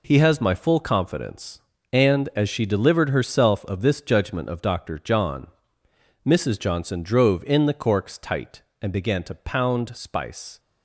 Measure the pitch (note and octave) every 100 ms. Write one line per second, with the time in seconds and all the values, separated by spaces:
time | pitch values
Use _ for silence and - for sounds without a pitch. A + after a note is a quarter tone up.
0 | - C#3+ D#3+ D3+ G#2 F#2 - E3 - G2+
1 | F2 C#2+ G#1+ - - - _ _ _ B2+
2 | C3+ C#3 C#3 - G#2 - G#2+ G2+ B2+ E3
3 | D3 C3+ A#2+ - A#2 G2+ - F#2+ B2+ C#3+
4 | - A2 G2 F2+ A#1 E2+ G#2 F2 - D#2
5 | - A2 F2 C2+ - _ _ _ _ _
6 | _ _ C3 F3 C3+ G2+ G2+ F2 E2 F2
7 | F2 A#2+ A#2+ F2 - D3 D3 C#3+ A#2 G2+
8 | - - - D#2+ - - _ _ G#2 F#2+
9 | G2+ F#2+ - - - C3+ B2+ B2 A#2+ A#2+
10 | - E2+ A#1+ - - - _ _